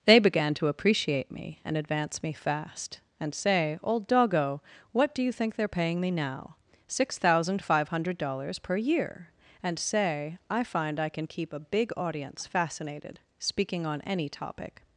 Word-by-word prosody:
They 215 +2 +13
began 165 -9 +5
to 155 - +1
appreciate 150 -4 +2
me 155 - -11
and 155 - -2
advance 150 0 -2
me 155 - -3
fast, 150 +1 -5 0.2
and 150 -2 -5
say, 165 -6 +2
old 220 -1 -1
doggo, 170 - +4 0.3
what 275 +5 +3
do 255 - 0
you 250 - +2
think 225 -2 -2
they're 215 -2 +1
paying 170 -2 0
me 180 0 0
now? 150 -1 -4 0.3
Six 260 0 0
thousand 180 +2 +4
five 150 -3 +3
hundred 170 +2 -2
dollars 140 +1 -4
per 180 - -2
year! 230 - 0 0.4
And 175 -3 -2
say, 165 -6 0
I 225 +4 +1
find 160 -8 -2
I 155 0 0
can 155 0 -6
keep 160 0 -7
a 145 - -7
big 205 +10 0
audience 155 -5 -5
fascinated, 155 -4 -4 0.2
speaking 185 -4 -1
on 150 -2 -3
any 175 -6 -2
topic. 150 - -10
165 Hz, 170 wpm, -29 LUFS, 150-200 Hz, 0.4 s, They